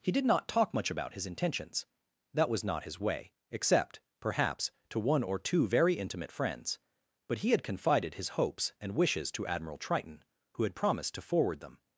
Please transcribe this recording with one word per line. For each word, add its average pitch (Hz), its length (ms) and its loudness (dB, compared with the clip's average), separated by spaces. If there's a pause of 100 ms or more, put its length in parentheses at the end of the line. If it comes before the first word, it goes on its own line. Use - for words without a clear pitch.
He 190 100 0
did 262 140 2
not 208 220 4
talk - 260 2
much - 160 0
about 76 240 -4
his 92 140 -6
intentions; 87 580 -2 (480)
that 147 160 2
was 107 140 0
not 87 220 0
his 82 140 -10
way, 90 340 -2 (180)
except, - 480 2 (200)
perhaps, 107 520 -2 (180)
to 117 100 -2
one 131 220 2
or 95 160 -2
two 151 300 2
very 147 260 4
intimate 95 380 -4
friends; 90 480 -4 (480)
but 113 120 -2
he 214 120 0
had 214 120 2
confided 110 520 2
his - 140 -6
hopes - 520 -2
and 98 140 -4
wishes 117 380 0
to - 120 -4
Admiral 80 320 -4
Triton, - 480 -6 (280)
who 117 100 0
had 104 120 0
promised 123 420 0
to - 60 -6
forward 107 380 2
them. 71 220 -14 (180)